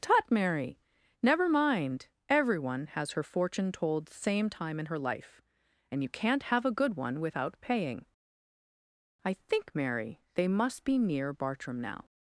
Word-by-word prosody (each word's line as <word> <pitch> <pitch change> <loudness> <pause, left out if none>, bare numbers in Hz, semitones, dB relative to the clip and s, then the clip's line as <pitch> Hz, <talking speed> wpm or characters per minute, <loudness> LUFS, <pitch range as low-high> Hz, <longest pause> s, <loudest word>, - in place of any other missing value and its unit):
'Tut, 460 0 +5
Mary, 180 - +2 0.4
never 310 +9 +6
mind. 270 - +2 0.2
Everyone 165 - +3
has 150 -1 -4
her 155 - -2
fortune 185 +4 -1
told 155 -3 -2
same 210 +1 0
time 160 -5 -5
in 155 - -5
her 165 0 -3
life, 125 -3 -5 0.5
and 135 +2 -2
you 130 - -2
can't 260 +5 +1
have 245 +1 +2
a 260 - +4
good 270 -1 +1
one 130 +2 -3
without 160 0 -3
paying. 245 -4 -2 1.2
I 190 - 0
think, 435 - -2
Mary, 120 -7 -2 0.2
they 175 +1 +3
must 230 +7 +1
be 270 -1 +3
near 145 - +1
Bartram 135 -3 -5
now.' - - -8
180 Hz, 155 wpm, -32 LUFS, -, 1.2 s, never